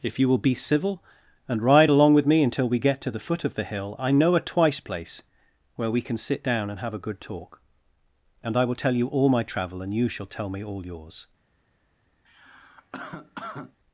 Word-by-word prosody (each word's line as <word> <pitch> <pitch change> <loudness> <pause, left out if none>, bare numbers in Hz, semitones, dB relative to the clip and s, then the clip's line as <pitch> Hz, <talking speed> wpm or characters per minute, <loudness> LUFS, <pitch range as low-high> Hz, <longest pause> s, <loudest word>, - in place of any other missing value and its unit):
If - - -6
you 135 - +4
will 130 0 +4
be 135 +1 +1
civil 150 +9 -2 0.4
and 115 -4 -3
ride 145 +5 +7
along 145 +1 +7
with 145 -1 +5
me 155 +1 +5
until 125 0 0
we 120 0 0
get 140 +1 0
to 130 - -5
the 110 - -8
foot 170 +7 -4
of - - -4
the 110 - -3
hill, 100 -1 -8
I 130 0 -2
know 155 +6 +5
a 170 - +3
twice 160 -5 +1
place 85 -10 -9 0.5
where 115 -2 -3
we 120 +2 0
can 120 -1 -6
sit 140 +5 -4
down 115 -6 -1
and 105 - -10
have 115 -2 -7
a 105 - -7
good 105 +1 -9
talk, - - -13 0.8
and 115 +1 -3
I 125 - +4
will 125 0 -3
tell 130 0 -1
you 120 0 0
all 135 0 +2
my 120 -3 +2
travel 90 -3 -7
and 95 +2 -7
you 120 +2 0
shall 100 - -8
tell 100 +1 -8
me 95 +1 -8
all 100 -3 -10
yours." 80 -2 -14
125 Hz, 210 wpm, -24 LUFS, 105-140 Hz, 0.8 s, ride